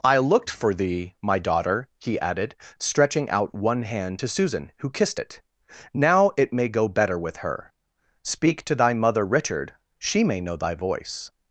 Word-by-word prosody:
"I 130 +1 +7
looked 130 +1 +3
for - - 0
thee, 90 -1 -3
my 100 -2 +2
daughter," 90 - 0
he - - -3
added, - - -3 0.2
stretching 145 0 +2
out 100 0 0
one 115 +4 0
hand 95 -5 -5
to 130 - -3
Susan, 195 -2 -1
who 140 - -5
kissed 210 - 0
it. 450 -2 -9 0.5
"Now 180 +7 +6
it 135 - +3
may 120 0 +1
go 110 0 +1
better 100 -2 +1
with 85 -1 -6
her! - - -7 0.5
Speak 160 0 +1
to 150 - 0
thy 120 -2 +5
mother, 115 -2 +2
Richard, 95 - -1 0.2
she 215 +2 +2
may 195 - +1
know 90 -1 -5
thy 80 - -3
voice." - - -5
120 Hz, 175 wpm, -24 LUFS, 95-145 Hz, 0.5 s, I